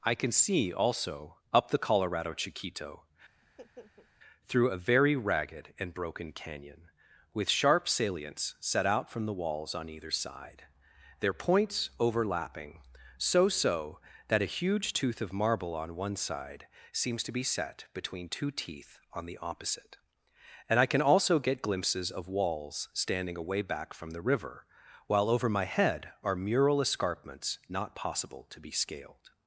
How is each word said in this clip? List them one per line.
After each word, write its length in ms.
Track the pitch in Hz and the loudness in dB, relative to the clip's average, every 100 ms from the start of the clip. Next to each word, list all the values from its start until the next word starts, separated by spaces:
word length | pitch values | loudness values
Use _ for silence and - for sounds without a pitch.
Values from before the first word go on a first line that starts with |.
I 120 | 117 | 0
can 160 | 117 127 | 0 2
see, 420 | - - 185 95 | 2 4 4 2
also, 640 | - 113 120 - 73 76 - _ | 2 2 2 -4 -6 -10 -18 _
up 160 | 120 - | 4 4
the 80 | 147 | -2
Colorado 560 | - 104 90 85 82 | 4 2 4 0 -4
Chiquito, 680 | 80 98 - - - 73 76 _ _ - _ _ - - - - - _ _ - _ | -4 -6 -6 -10 -8 -12 -12 _ _ -20 _ _ -20 -20 -20 -20 -20 _ _ -20 _
through 260 | - 127 123 | 0 4 4
a 60 | |
very 400 | 92 90 123 143 | 2 4 6 6
ragged 580 | 143 101 82 76 80 - - | 2 2 0 -2 -10 -16 -8
and 160 | 90 | -8
broken 380 | 87 85 - 82 | -6 -6 -6 -10
canyon, 560 | - 82 73 71 71 85 _ _ - _ | -10 -12 -12 -14 -18 -20 _ _ -20 _
with 160 | 107 95 | -4 0
sharp 400 | - 143 170 - | 4 6 4 2
salients 640 | - 107 87 73 - - - | 0 0 -2 -8 -8 -8 -6
set 240 | - 107 | -2 2
out 240 | 95 110 160 | 2 2 0
from 160 | 117 | -6
the 80 | 107 | -4
walls 400 | 95 85 76 78 | -2 -4 -4 -6
on 160 | 90 80 | -8 -8
either 220 | 78 78 | -10 -8
side, 540 | 78 - 67 69 - - _ _ - - - | -6 -6 -12 -16 -18 -20 _ _ -20 -20 -2
their 120 | 101 | -2
points 560 | - - 190 208 - - - | 0 4 4 4 -2 -6 0
overlapping, 840 | 120 113 107 87 73 80 73 - - - - - | 2 2 0 0 -2 -10 -12 -16 -20 -20 -20 -6
so 320 | - 180 196 | 2 4 4
so 520 | 196 117 85 76 78 - - - | 4 2 2 -4 -10 -20 -20 0
that 160 | 107 | 2
a 160 | 98 - | 2 0
huge 340 | 175 208 - | 0 0 0
tooth 300 | - 131 110 | 0 -2 0
of 100 | 98 | -4
marble 400 | 98 107 110 90 | 0 2 2 0
on 220 | 80 82 | -4 -6
one 200 | 85 101 | -4 -4
side 520 | 101 - 73 69 73 - - - | -4 -4 -6 -8 -12 -18 -20 -10
seems 320 | - 123 117 | -4 -4 -4
to 80 | - | -4
be 120 | 120 | -4
set 420 | 127 - 76 - - | -4 -4 -4 -8 -12
between 340 | - - 92 87 | -10 -8 -8 -8
two 220 | - 143 | -4 -4
teeth 480 | - - 73 - - _ | -4 -10 -12 -16 -20 _
on 120 | - | -10
the 140 | 85 - | -8 -8
opposite; 580 | 85 82 95 - _ - _ _ _ _ - - - | -6 -6 -6 -8 _ -20 _ _ _ _ -20 -20 2
and 100 | 117 | 4
I 60 | |
can 160 | 131 135 | 4 4
also 380 | 139 180 - 160 | 6 6 6 4
get 240 | 131 135 | 4 0
glimpses 480 | 110 95 92 92 90 | 0 0 0 -2 -4
of 180 | 95 92 | -6 -4
walls 600 | 95 92 78 73 - - | 0 0 -2 -8 -10 -8
standing 440 | - - 92 92 85 | -6 -2 -2 -2 -4
away 260 | 82 98 | -2 -2
back 320 | 98 78 80 | 0 -4 -6
from 160 | - 80 | -10 -8
the 100 | 82 | -4
river, 460 | 101 135 65 - _ - - - _ | 0 0 -2 -14 _ -20 -20 -20 _
while 240 | 104 104 | 2 4
over 180 | 117 120 | 2 2
my 160 | 101 | 2
head 460 | 90 - 180 78 - - | 0 2 2 2 -10 -6
are 120 | 104 | -2
mural 480 | 90 98 123 143 143 | -2 0 4 4 4
escarpments 720 | 135 - 92 80 73 69 - - - | 0 0 -2 -2 -10 -10 -8 -8 -6
not 280 | 95 104 | -4 -4
possible 500 | - 87 85 - 65 - | -6 -6 -4 -8 -12 -16
to 100 | - | -16
be 100 | 76 | -8
scaled. 600 | - - 73 69 - - _ | -4 -4 -6 -12 -20 -20 _